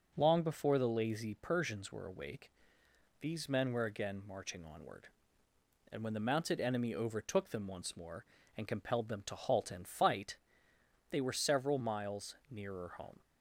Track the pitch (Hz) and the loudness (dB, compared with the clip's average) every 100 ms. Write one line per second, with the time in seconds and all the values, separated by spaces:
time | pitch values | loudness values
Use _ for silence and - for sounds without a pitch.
0 | _ - 147 170 160 151 143 139 123 113 | _ 4 6 6 4 2 4 6 6 4
1 | 113 110 113 104 - 170 151 104 98 110 | 2 0 -4 -6 0 2 2 -4 -6 -8
2 | 95 95 - - - _ - _ _ _ | -8 -8 -8 -8 -16 _ -20 _ _ _
3 | _ _ 147 165 151 135 131 120 113 104 | _ _ -6 -4 0 2 2 2 0 0
4 | 101 98 101 98 - 92 80 78 69 50 | -4 -4 -8 -8 -8 -10 -12 -12 -14 -14
5 | - _ _ _ _ _ _ _ _ 110 | -18 _ _ _ _ _ _ _ _ -6
6 | 110 107 113 151 165 170 123 127 120 87 | -2 0 2 2 2 0 2 2 0 0
7 | 113 107 - - - 117 98 92 - - | 0 -2 0 0 0 -6 -4 -6 -8 -10
8 | 82 85 - - - - 107 110 - 120 | -10 -10 -12 -20 -14 -10 -4 -4 0 -2
9 | 113 104 - 95 - 117 - 92 87 - | 0 -6 -6 -6 2 2 2 -10 -10 4
10 | 180 107 101 - _ _ _ _ _ _ | 4 4 -4 -12 _ _ _ _ _ _
11 | _ 151 127 - - 139 135 143 117 107 | _ 0 2 0 4 4 4 0 0 -2
12 | 101 101 - - _ 110 98 92 90 - | -2 -6 -8 -16 _ -8 -6 -6 -8 -10
13 | 50 - _ _ | -14 -16 _ _